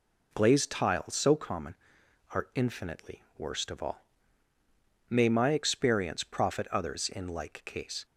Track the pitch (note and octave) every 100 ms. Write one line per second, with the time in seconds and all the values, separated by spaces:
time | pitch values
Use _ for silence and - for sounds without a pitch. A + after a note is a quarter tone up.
0 | _ _ _ - G#2+ C#3+ - - G#2 F2
1 | - - C#3 D3+ - F2 D2 - _ _
2 | _ _ _ F#2+ - - B2 - F2+ D#2
3 | - - _ - D2+ D2 - D#2+ D2+ -
4 | _ _ _ _ _ _ _ _ _ _
5 | _ A#2+ A#2 A2+ B2+ D3+ - - B2+ G#2+
6 | F2 - - - G2+ - G#2 G#2 E2 -
7 | - G2+ F2+ E2 D2+ - - - C#2+ -
8 | -